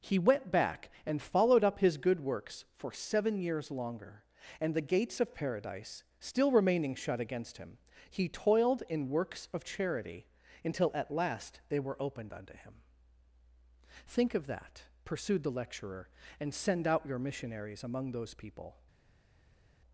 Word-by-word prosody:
He 195 - +1
went 260 +10 +5
back - - +2 0.2
and 155 -1 -2
followed 225 +4 +6
up 200 -1 +4
his 185 -5 +5
good 180 +5 +3
works 135 -2 -5
for - - -8
seven 215 -1 0
years 165 -4 -2
longer, 115 -6 -8 0.4
and 160 0 0
the 160 - +1
gates 185 - +1
of 240 -1 +1
Paradise - - -6 0.2
still 275 +2 +2
remaining 180 - +5
shut 120 -1 -3
against 120 0 -6
him, - - -15 0.3
he 185 -2 -1
toiled 230 +8 +4
in 150 -5 -2
works 165 +5 -2
of 175 - -4
charity 185 -3 -4 0.4
until 165 0 +2
at - - -3
last 170 +4 -3
they 145 - +1
were 135 -1 -5
opened 125 -7 -6
unto 95 - -15
him. - - -21 1.3
Think 240 0 +2
of 185 -10 -1
that, 130 - -10 0.2
pursued 195 -3 -1
the 150 - -1
lecturer, 105 -7 -8 0.3
and 145 -1 -4
send 175 -2 +1
out 160 0 +3
your 135 -3 -4
missionaries 110 -6 -7
among 130 +1 -4
those 115 -2 -6
people. 105 -3 -15
155 Hz, 155 wpm, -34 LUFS, 125-190 Hz, 1.3 s, followed